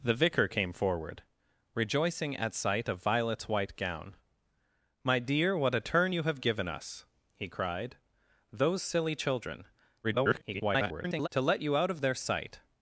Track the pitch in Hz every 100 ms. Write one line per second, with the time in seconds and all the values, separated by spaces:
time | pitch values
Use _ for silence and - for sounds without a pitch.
0 | 120 117 165 - 101 - 92 - 98 87
1 | 80 - _ _ _ _ _ 117 110 139
2 | 170 - 151 135 110 - 104 101 113 92
3 | 104 117 117 110 - 104 98 - 95 80
4 | 90 - _ _ _ _ _ _ _ _
5 | 131 127 120 147 175 190 131 120 - 165
6 | 185 175 156 139 120 110 90 78 - -
7 | - _ _ _ 95 - 90 87 123 -
8 | _ _ _ _ _ 107 147 185 - 170
9 | 160 151 - 127 82 67 - _ _ _
10 | 113 113 135 - - 101 107 101 98 80
11 | 180 175 147 139 135 190 147 143 180 165
12 | 131 127 - 90 73 - _ _